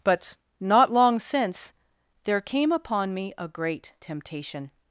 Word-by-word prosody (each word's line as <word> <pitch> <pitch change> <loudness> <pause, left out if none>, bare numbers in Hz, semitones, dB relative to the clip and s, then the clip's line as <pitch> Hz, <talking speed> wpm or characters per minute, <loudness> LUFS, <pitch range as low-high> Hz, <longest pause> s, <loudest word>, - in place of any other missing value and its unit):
But, 185 -2 0 0.2
not 220 +7 +6
long 240 -1 +5
since, 235 -8 -3 0.5
there 205 -1 0
came 280 +9 0
upon 210 - -2
me 190 +1 -7
a 175 - -8
great 165 -1 -6
temptation. 145 -2 -10
195 Hz, 135 wpm, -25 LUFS, 165-240 Hz, 0.5 s, not